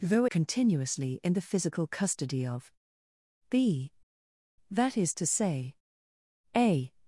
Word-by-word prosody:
though 215 +6 +3
continuously 150 - 0
in 180 0 +2
the 200 - 0
physical 175 -3 -1
custody 145 -8 -2
of 125 +3 -8 0.8
B. 200 - +1 0.8
That 245 +5 +1
is 180 -8 +2
to 175 - -3
say, 145 - +1 0.8
A. 170 - +3
170 Hz, 110 wpm, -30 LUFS, 135-210 Hz, 0.8 s, though